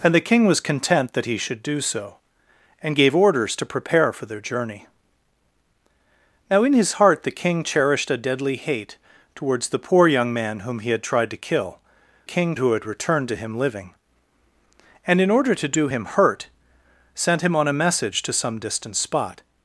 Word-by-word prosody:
And 170 -1 +5
the 170 - +7
king 230 +3 +4
was 175 -6 +4
content 140 -3 0
that - - -2
he 115 -2 -3
should 110 +3 -5
do 145 +4 -4
so, 140 - -4 0.7
and 155 -1 -3
gave 140 0 +5
orders 195 +2 +3
to - - -4
prepare 165 -1 +1
for - - -13
their 110 -2 -11
journey. 110 -2 -7 1.6
Now 195 +2 +5
in 275 +3 +3
his 220 -9 +4
heart 205 -2 +5
the - - -3
king 175 -2 -2
cherished 145 -2 +1
a - - 0
deadly 130 +2 -3
hate 120 -6 -6 0.4
towards 130 -4 -2
the - - -3
poor 180 -2 +5
young 120 -6 +2
man 110 -3 -4
whom 120 +3 -7
he 115 +3 -7
had 115 -1 -1
tried - - 0
to - - -9
kill, - - -4 0.5
king 175 -2 -2
who 130 -2 +1
had 110 - -2
returned 130 +5 -2
to - - -3
him 110 +1 -9
living, 100 -10 -4 1.1
and 180 +1 +4
in 190 +1 +3
order 245 0 +3
to 155 -4 -4
do 150 +1 +1
him 130 -6 -4
hurt - - +2 0.7
sent 170 -2 +1
him 175 -2 +1
on 150 -1 +2
a 145 - +1
message 155 - 0
to - - -5
some 115 -3 -1
distant - - -5
spot. - - -3
140 Hz, 190 wpm, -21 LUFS, 120-170 Hz, 1.6 s, the